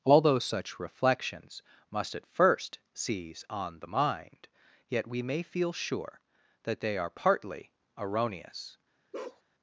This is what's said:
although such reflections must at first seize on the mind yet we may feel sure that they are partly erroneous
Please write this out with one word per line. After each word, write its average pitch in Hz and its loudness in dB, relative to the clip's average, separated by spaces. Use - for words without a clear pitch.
although 143 8
such - -6
reflections - -2
must 104 -4
at - -8
first - 2
seize 87 -6
on 90 -6
the 80 -12
mind 104 -2
yet 117 -2
we 120 -4
may 135 -2
feel 175 -2
sure - -6
that 113 -4
they 104 -2
are 85 -2
partly 95 0
erroneous 104 -6